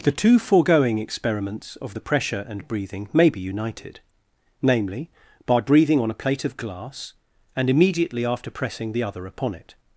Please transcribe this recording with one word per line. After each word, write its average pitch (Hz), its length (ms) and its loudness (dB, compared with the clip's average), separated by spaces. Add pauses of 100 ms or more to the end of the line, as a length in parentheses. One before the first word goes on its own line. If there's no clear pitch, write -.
The 139 80 4
two 233 280 4
foregoing 151 580 4
experiments 107 760 -4
of 104 180 -12
the 110 80 -10
pressure 113 480 -2
and 101 180 -10
breathing 101 460 -6
may 170 160 6
be 101 140 -2
united; 104 580 -8 (640)
namely, 120 480 0 (340)
by 123 160 2
breathing 147 400 4
on 113 100 0
a 110 100 -10
plate 135 240 -4
of 135 120 -6
glass, 104 580 -12 (420)
and 131 120 0
immediately 160 560 2
after 120 240 -4
pressing 113 440 -8
the 120 100 -2
other 98 240 -6
upon 95 300 -6
it. - 180 -20 (220)